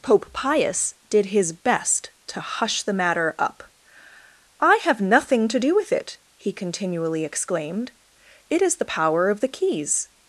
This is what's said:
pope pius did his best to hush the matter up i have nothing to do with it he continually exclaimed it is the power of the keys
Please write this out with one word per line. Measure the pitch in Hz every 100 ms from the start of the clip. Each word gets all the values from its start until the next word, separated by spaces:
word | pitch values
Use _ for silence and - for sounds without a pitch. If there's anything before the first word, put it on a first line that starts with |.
pope | - 214 -
pius | - 269 302 - - - - _
did | 208 196
his | 208 170
best | 165 - 226 - - - _ -
to | -
hush | - - 220 -
the | -
matter | 196 175 170 160 -
up | - - - _ _ - - - - _ _ _
i | 320 427
have | 349 226
nothing | 196 247 - 247 220
to | 247
do | 262
with | 392 370
it | - - - _ _
he | 202
continually | - 180 - 185 170 165 160
exclaimed | 156 - - 175 151 190 254 _ _ _ - - _
it | 330
is | 381 -
the |
power | - - 160 160 190
of | 208
the | 262
keys | - 381 202 147 - - _